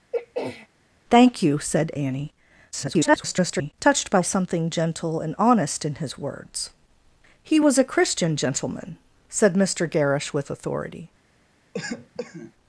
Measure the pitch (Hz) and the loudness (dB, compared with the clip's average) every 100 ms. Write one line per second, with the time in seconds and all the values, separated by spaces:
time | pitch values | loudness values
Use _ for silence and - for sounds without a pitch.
0 | _ - 480 - 262 - - _ _ _ | _ -8 -6 -8 -8 -10 -20 _ _ _
1 | _ 240 247 - 156 143 - 165 160 - | _ 8 8 6 0 0 -2 -2 -2 -4
2 | 135 135 147 _ _ _ _ - 143 165 | -4 -4 -8 _ _ _ _ -10 -2 0
3 | 147 202 - - 175 - 139 _ 285 277 | 2 2 0 -2 -2 -2 -6 _ 2 2
4 | - 190 170 196 180 175 165 170 165 160 | 2 0 2 -2 0 -2 -2 0 -2 -2
5 | 165 160 165 - 220 233 143 - 156 135 | -4 -4 -6 0 4 4 2 -4 -6 -6
6 | 131 - 143 - - - - _ _ _ | -8 -8 -10 -10 -12 -12 -12 _ _ _
7 | _ _ _ _ - 311 294 262 254 - | _ _ _ _ 0 4 6 4 2 2
8 | 359 - 165 147 135 131 - - - 160 | 0 0 -2 0 -2 -2 -6 -8 -12 -18
9 | _ _ _ - 214 180 190 - 165 160 | _ _ _ 2 2 4 0 0 -2 0
10 | 143 143 - 147 - - 156 101 - - | 2 0 -2 -6 -6 -8 -6 -6 -8 -12
11 | 160 _ _ _ _ _ _ - - 233 | -18 _ _ _ _ _ _ -12 -10 -12
12 | - - 240 165 - _ | -12 -14 -14 -14 -18 _